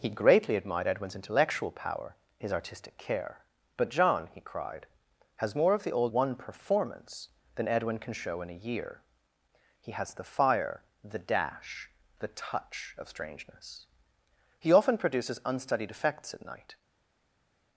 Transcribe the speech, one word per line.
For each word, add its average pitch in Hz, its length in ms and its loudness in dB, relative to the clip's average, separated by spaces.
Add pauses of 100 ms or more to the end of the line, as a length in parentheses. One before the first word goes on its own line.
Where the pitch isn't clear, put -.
He 117 80 0
greatly 120 460 8
admired 90 320 0
Edwin's 95 280 -2
intellectual 120 540 0
power, - 460 -8 (240)
his 104 120 -6
artistic - 460 -6
care; - 460 -6 (340)
but 120 120 2
"John," 127 440 2
he - 80 -18
cried, - 460 -10 (480)
"has 107 180 -2
more 165 220 4
of 202 80 -6
the 170 80 -2
old 120 200 2
one 127 220 2
performance - 920 -4 (280)
than 113 120 -2
Edwin 113 300 2
can 113 160 -8
show 87 260 -4
in 87 80 -6
a 87 80 -10
year. 107 460 -6 (800)
He 113 100 -12
has 101 220 -6
the 92 100 -10
fire, 104 600 2 (200)
the 107 140 -8
dash, - 720 -4 (300)
the 107 80 -4
touch - 680 -8
of - 140 -12
strangeness. - 760 -14 (720)
He 165 140 4
often 208 240 8
produces 131 480 0
unstudied 127 460 -2
effects - 420 -4
at - 140 -14
night. - 300 -14 (1000)